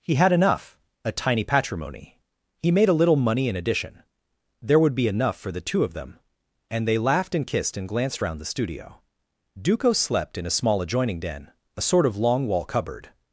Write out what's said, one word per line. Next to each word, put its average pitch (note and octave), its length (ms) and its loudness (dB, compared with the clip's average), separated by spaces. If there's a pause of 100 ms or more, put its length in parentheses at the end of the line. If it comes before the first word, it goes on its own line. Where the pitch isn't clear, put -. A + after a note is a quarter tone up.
He E3 120 0
had F3+ 160 6
enough: F3 480 2 (260)
a A2+ 60 0
tiny A#2 320 0
patrimony; - 760 -4 (440)
he E3+ 80 2
made G3 180 6
a E3 100 4
little E3 180 6
money B2+ 300 0
in G#2 80 -2
addition: F2 460 -4 (580)
there C#3+ 200 4
would D#3 160 4
be B2 120 2
enough G#2+ 320 0
for G2+ 120 -6
the F2 100 -6
two F#3+ 220 -2
of F2 100 -2
them. C2+ 240 -12 (540)
And A2+ 160 -2
they A2+ 100 2
laughed C#3 380 0
and D3+ 100 0
kissed - 320 -4
and F#2+ 100 -6
glanced A#2 360 -4
round E2 180 -4
the - 140 -10
studio. D#2+ 480 -6 (600)
Duco A3+ 300 2
slept - 460 -2
in F2 100 -4
a - 80 -2
small G#2+ 260 0
adjoining G#2 380 -2
den, D2+ 320 -10 (260)
a - 40 -8
sort F3 260 2
of G2+ 100 0
long A#2+ 300 0
wall F2+ 180 0
cupboard. C2+ 440 -6 (240)